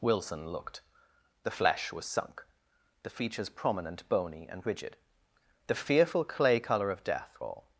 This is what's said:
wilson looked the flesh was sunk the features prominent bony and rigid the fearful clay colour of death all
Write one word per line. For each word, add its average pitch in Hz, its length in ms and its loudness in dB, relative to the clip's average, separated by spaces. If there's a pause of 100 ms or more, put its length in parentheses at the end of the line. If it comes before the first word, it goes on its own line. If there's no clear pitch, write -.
wilson 87 480 0
looked - 320 -10 (600)
the 113 80 -2
flesh - 420 2
was 82 140 -8
sunk - 340 -4 (600)
the 110 60 -8
features 110 400 -6
prominent 90 600 -4
bony 82 420 0
and 92 140 -12
rigid - 320 -6 (720)
the - 80 2
fearful 160 480 4
clay 127 360 4
colour 101 300 0
of 92 140 -4
death - 400 -4
all 52 240 -10 (120)